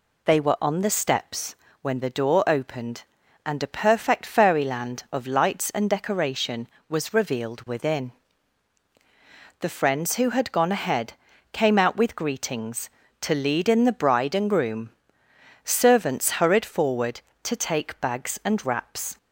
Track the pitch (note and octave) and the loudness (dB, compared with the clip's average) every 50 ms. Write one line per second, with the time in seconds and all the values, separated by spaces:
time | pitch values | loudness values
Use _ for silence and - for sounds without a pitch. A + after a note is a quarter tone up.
0 | _ _ _ _ _ - D#3+ D#3 C#3+ D3 - - - D3 D3+ F3 F#3+ G#3+ - - | _ _ _ _ _ 2 2 4 4 2 0 2 0 -2 0 0 -2 -2 -2 -2
1 | - - C3+ - - _ - - - - - _ _ _ _ _ - C#3 C3 B2+ | 0 0 0 0 -2 _ -10 -10 -10 -10 -14 _ _ _ _ _ -6 -4 -4 -4
2 | B2+ B2+ - - C#3 C3+ D#3 F#3+ - - D#3+ C#3 B2+ - - B2+ A#2 A#2 A#2+ - | -4 -4 -2 0 2 4 4 2 4 2 0 0 -2 -6 -10 -10 -8 -8 -10 -10
3 | - _ _ _ _ _ _ _ _ D3+ D3 C#3 C#3+ - - - - G#3+ A3+ A3 | -14 _ _ _ _ _ _ _ _ -6 -4 -4 -6 -6 -6 0 2 2 2 4
4 | - - B3 - - - - - G#3+ F#3+ E3 D3+ C#3 C3+ B2+ A#2+ A#2+ B2 B2 - | 2 0 -2 -2 -2 0 4 6 6 6 6 2 0 -2 -4 -4 -6 -8 -8 -10
5 | - _ - C3+ A#2+ C3 C3+ C3+ D#3 G3 - F3+ - - - G#3 G#3 G3+ G3+ F#3+ | -10 _ -8 -8 -6 0 2 2 2 2 0 -4 -8 -6 -2 -2 0 0 0 -2
6 | - - G3+ F#3 D#3+ C#3 C3+ - - - B2 A#2 A#2+ _ _ _ _ _ D3+ D#3+ | -2 -4 -2 -2 -2 -2 -2 -4 -6 -6 -6 -8 -10 _ _ _ _ _ -4 -4
7 | - - - A3 G#3+ - C#3 A#2+ A#2 A2+ A#2 - - B2 A#2+ A#2 - D3+ D#3 C#3+ | -4 0 0 0 0 0 -2 -4 -4 -6 -8 -12 -8 -8 -8 -4 -2 -2 -2 -2
8 | B2+ B2 _ _ _ _ _ _ _ _ _ _ _ _ _ _ _ _ _ _ | -4 -8 _ _ _ _ _ _ _ _ _ _ _ _ _ _ _ _ _ _
9 | _ _ _ _ _ _ - - - - _ _ - F3 - - D#3+ C#3 C3+ D3 | _ _ _ _ _ _ -20 -20 -20 -20 _ _ -6 -6 -2 0 0 2 2 0
10 | E3+ - - - B3+ B3 - B3+ B3+ - - F3 E3 F3 G3 G3 - F#3 D3+ B2 | -2 -4 -2 0 0 0 0 0 -2 0 0 0 0 0 0 -4 -2 -2 -2 -2
11 | A2+ - - _ _ _ _ _ _ _ - - A3 G#3+ G#3+ G3+ F#3 F3 - G#3 | -2 -6 -12 _ _ _ _ _ _ _ -2 2 4 4 6 6 4 2 2 2
12 | A#3 A3+ - - E3 D3+ C3+ - - - C3 A2+ A2 A2+ A#2+ - - - _ _ | 0 0 0 -4 -4 -4 -4 -4 -6 -8 -6 -6 -6 -8 -8 -10 -12 -14 _ _
13 | _ _ _ _ - - D#3+ C#3+ C3+ C#3+ D3 D#3+ F3+ A3+ A3+ A3+ A#3+ B3 A#3 _ | _ _ _ _ -4 -2 -2 0 0 0 0 2 2 2 4 4 4 2 2 _
14 | - C#3 B2 A#2+ C3 C#3+ - G3 G#3 G#3 G#3 F3 C3 A2+ A2 A2 A2+ A2+ _ _ | 2 4 4 2 0 0 -2 -2 0 2 2 0 0 0 -4 -6 -8 -12 _ _
15 | _ _ _ _ _ _ _ _ - - - _ _ - - - - A#3+ B3 A#3 | _ _ _ _ _ _ _ _ -20 -20 -20 _ _ -4 0 4 6 6 6 6
16 | - D3 C3 - - - - - F3 E3 F#3 A3+ - - - - D#3 C#3 B2+ A#2+ | 4 0 -2 -2 -2 -4 0 2 4 4 4 2 2 -2 -2 0 0 0 0 0
17 | A#2+ A#2+ A#2+ - _ _ _ _ _ - A#3+ - - - E3+ D3+ - - - _ | -2 -4 -4 -10 _ _ _ _ _ -6 -6 -6 -4 -2 -2 -4 -4 -6 -8 _
18 | - C3 A#2+ B2+ - - - - _ G3+ G#3+ G3+ - C3 A#2+ A2+ - _ _ - | -4 -4 -4 -4 -6 -10 -10 -6 _ -2 -2 -2 -2 -2 -4 -4 -6 _ _ -10
19 | - - - _ _ _ | -10 -10 -10 _ _ _